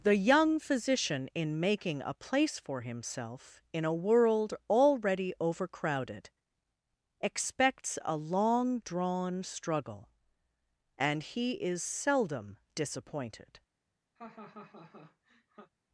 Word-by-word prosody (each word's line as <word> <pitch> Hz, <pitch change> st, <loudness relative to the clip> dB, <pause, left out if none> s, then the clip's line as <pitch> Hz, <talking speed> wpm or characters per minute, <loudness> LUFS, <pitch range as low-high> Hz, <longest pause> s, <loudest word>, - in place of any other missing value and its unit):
The 205 Hz, 0 st, +6 dB
young 300 Hz, +10 st, +6 dB
physician 250 Hz, -, 0 dB
in 155 Hz, -2 st, -2 dB
making 185 Hz, -5 st, 0 dB
a 140 Hz, -, -6 dB
place 295 Hz, -, 0 dB
for 135 Hz, -3 st, -7 dB
himself 120 Hz, +1 st, -9 dB
in 160 Hz, -1 st, -3 dB
a 160 Hz, -, +1 dB
world 220 Hz, +4 st, +4 dB
already 210 Hz, -6 st, +4 dB
overcrowded 160 Hz, -, -4 dB, 0.9 s
expects 265 Hz, 0 st, +1 dB
a 160 Hz, -, -2 dB
long 225 Hz, +10 st, +1 dB
drawn 180 Hz, -1 st, -3 dB
struggle, 145 Hz, -, -5 dB, 0.9 s
and 150 Hz, +3 st, +1 dB
he 240 Hz, -, -3 dB
is 180 Hz, -7 st, -3 dB
seldom 150 Hz, -, -1 dB, 0.2 s
disappointed. 135 Hz, -5 st, -7 dB
180 Hz, 90 wpm, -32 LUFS, 150-230 Hz, 0.9 s, The